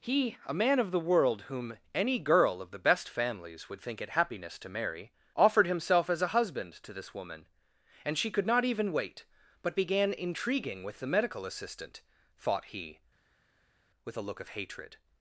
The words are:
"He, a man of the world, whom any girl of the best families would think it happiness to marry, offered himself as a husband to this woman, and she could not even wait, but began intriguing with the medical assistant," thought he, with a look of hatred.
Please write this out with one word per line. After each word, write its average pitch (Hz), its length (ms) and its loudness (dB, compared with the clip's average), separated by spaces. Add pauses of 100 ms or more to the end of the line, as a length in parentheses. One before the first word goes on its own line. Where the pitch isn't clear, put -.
"He, 262 320 0 (120)
a 139 60 -4
man 240 260 4
of 208 100 2
the 180 100 2
world, 151 440 4
whom 120 340 -8 (160)
any 233 240 0
girl 151 420 4
of 92 120 -10
the 98 80 -10
best 165 280 2
families 90 640 -4
would 95 100 -8
think 117 220 -8
it 104 160 -4
happiness 101 440 -2
to 98 100 -12
marry, 95 420 -6 (240)
offered 208 320 8
himself 175 420 2
as 170 140 0
a 175 80 0
husband 131 420 0 (120)
to 107 80 -12
this 95 200 -10
woman, 85 360 -10 (560)
and 151 120 -2
she 220 140 -2
could 190 160 0
not 240 160 4
even 214 300 0
wait, 123 320 -4 (360)
but 175 140 -4
began 196 380 2
intriguing 175 720 -4
with 104 160 -8
the 127 60 -4
medical 160 380 0
assistant," - 560 -10 (360)
thought 101 300 -2
he, 82 340 -12 (1040)
with 117 120 -10
a 113 60 -4
look 101 160 -6
of 92 120 -12
hatred. - 500 -10 (220)